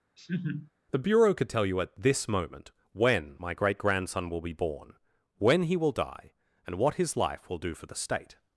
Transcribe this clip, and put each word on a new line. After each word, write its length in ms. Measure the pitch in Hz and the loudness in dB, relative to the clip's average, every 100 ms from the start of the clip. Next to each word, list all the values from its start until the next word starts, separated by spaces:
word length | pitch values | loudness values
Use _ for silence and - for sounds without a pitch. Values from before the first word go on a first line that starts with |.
| _ _ - 180 151 147 - _ _ | _ _ -6 -4 -4 -6 -10 _ _
The 60 | 139 | -2
Bureau 360 | 185 220 220 | 2 6 6
could 140 | 175 - | 4 0
tell 160 | 113 | 0
you 160 | 98 92 | 2 0
at 140 | 85 - | -2 2
this 300 | 131 135 - | 2 2 0
moment 460 | 101 78 71 - _ _ | -2 -2 -10 -18 _ _
when 440 | 98 120 104 73 69 | 2 2 4 -2 -10
my 160 | 87 | -8
great 220 | 85 101 101 | 0 0 2
grandson 540 | 101 95 92 95 87 | 0 0 -2 -4 -4
will 100 | 85 | -4
be 140 | 85 | -6
born, 400 | 80 85 71 - - _ _ _ _ | -4 -4 -4 -14 -20 _ _ _ _
when 260 | 107 170 | 2 4
he 120 | 165 180 | 2 0
will 160 | 160 | 0
die, 400 | 120 71 - - _ _ _ - | 0 -4 -8 -20 _ _ _ -10
and 120 | 87 | 0
what 160 | 139 | 0
his 220 | - 170 120 | 0 -2 0
life 340 | 85 71 - | -2 -2 -8
will 80 | 87 | -6
do 160 | 90 | -6
for 120 | 78 - | -8 -10
the 100 | - | -10
State. 420 | - 113 - - _ | -6 -6 -6 -20 _